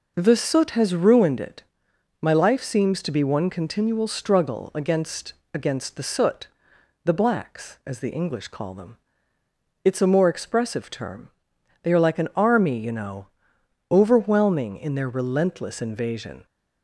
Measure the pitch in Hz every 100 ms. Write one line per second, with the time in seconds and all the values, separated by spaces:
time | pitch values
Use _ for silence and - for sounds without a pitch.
0 | _ - 185 233 - 320 311 233 214 175
1 | 185 240 180 127 - - _ _ _ _
2 | _ _ 160 160 185 269 - 214 196 190
3 | - 147 139 147 180 175 160 - 220 220
4 | 220 - - 190 147 117 - 151 147 160
5 | 156 - - _ _ 156 147 135 - -
6 | 135 - 233 - - _ _ _ _ _
7 | 160 165 233 170 - - - - - 123
8 | 131 147 170 110 - - 98 95 92 117
9 | _ _ _ _ _ _ _ _ 190 190
10 | 190 190 180 - - 226 240 139 - -
11 | 98 95 - _ _ _ _ _ 170 175
12 | 160 156 165 - 220 233 175 120 117 113
13 | 101 98 98 _ _ _ _ _ _ 185
14 | 214 240 202 208 208 165 110 95 147 139
15 | 135 127 127 135 180 - 104 - 113 110
16 | 117 113 87 65 - _ _ _